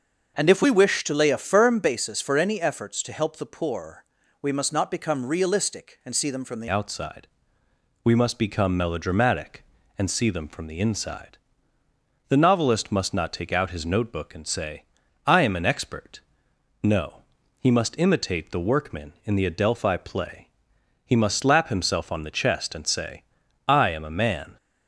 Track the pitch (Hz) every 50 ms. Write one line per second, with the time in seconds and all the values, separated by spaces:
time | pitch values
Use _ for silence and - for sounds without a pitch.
0 | _ _ _ _ _ _ _ 147 151 160 190 - 285 285 240 190 196 185 - -
1 | - - 147 147 151 151 131 113 - - - 202 226 247 240 220 175 160 120 110
2 | - - 104 - - - 139 143 175 202 220 185 165 151 135 - 107 101 - -
3 | - - 110 - 156 160 - - 143 - - - 170 151 117 95 80 80 80 -
4 | _ _ _ _ _ _ _ _ - 143 135 143 135 - 151 151 180 185 190 165
5 | - 165 151 135 123 123 160 180 185 180 196 196 180 - - - _ - - _
6 | _ 127 - - - 147 127 131 131 - 127 113 113 - 92 104 104 - - -
7 | 80 76 - - - _ _ _ _ _ _ _ _ _ _ _ _ _ _ _
8 | _ 117 117 117 120 113 - - 117 101 - - 101 95 92 90 87 87 85 85
9 | 80 92 90 101 123 127 107 76 71 - - - _ _ _ _ _ _ _ -
10 | 98 90 - - 120 110 90 85 78 78 - - 82 78 78 82 104 113 104 -
11 | - - - - - - - _ _ _ _ _ _ _ _ _ _ _ _ _
12 | _ _ _ _ _ _ 139 139 160 180 196 175 156 127 113 101 - - 104 98
13 | 92 - - 95 82 80 - - 87 - 90 90 92 87 90 85 76 85 90 110
14 | 120 - - 78 73 _ - 78 76 - - 90 80 76 76 - _ _ _ _
15 | _ _ _ _ _ - 160 185 156 110 92 87 85 110 135 - - _ - -
16 | _ - - - _ _ _ _ _ _ _ _ _ _ _ _ - 104 104 95
17 | 73 - - - _ _ _ _ _ _ _ _ - 131 120 120 113 - - -
18 | 165 196 180 - - - 92 82 78 _ - 90 87 101 131 147 - - - 76
19 | 73 73 - _ _ 113 104 98 95 87 80 - 101 107 120 - - 101 90 85
20 | _ - - 98 82 - - - - _ _ _ _ _ _ _ _ _ _ _
21 | _ _ 127 117 107 101 - - - 131 143 160 160 - 110 92 85 - 98 85
22 | - - 90 80 78 78 - - - 127 92 - - - - 80 80 - - -
23 | 80 - - - _ _ _ _ _ _ _ _ _ - 139 147 123 95 82 78
24 | 78 78 78 87 113 117 92 71 73 - - _ _ _ _ _ _